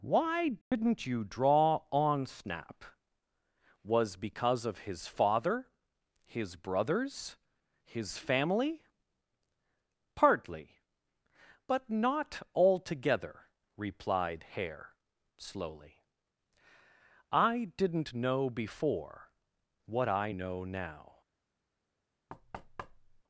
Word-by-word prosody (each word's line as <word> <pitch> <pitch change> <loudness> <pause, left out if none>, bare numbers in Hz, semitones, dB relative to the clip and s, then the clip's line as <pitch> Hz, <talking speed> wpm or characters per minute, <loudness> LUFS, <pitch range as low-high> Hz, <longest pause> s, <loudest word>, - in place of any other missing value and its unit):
Why 330 0 +2
didn't 230 0 -1
you 120 -3 -2
draw 145 +10 +5
on 145 -1 +3
Snap? 135 +1 -10 1.0
Was 110 -2 +2
because 120 +4 -1
of 110 -6 -4
his 90 -5 -9
father, 175 - +2 0.6
his 105 -7 -7
brothers, 95 - -2 0.5
his 110 -7 -7
family?" 200 - +1 1.3
"Partly, 295 - +3 0.9
but 260 0 0
not 255 +7 0
altogether," 175 -5 +2 0.3
replied 95 -5 -3
Hare, - - -7 0.4
slowly. 75 -1 -11 1.3
"I 235 +1 +4
didn't 170 - -1
know 130 +2 0
before 115 -4 -4 0.5
what 120 +2 0
I 100 +2 +1
know 90 -2 -6
now. 90 -5 -9
125 Hz, 75 wpm, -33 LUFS, -, 1.3 s, draw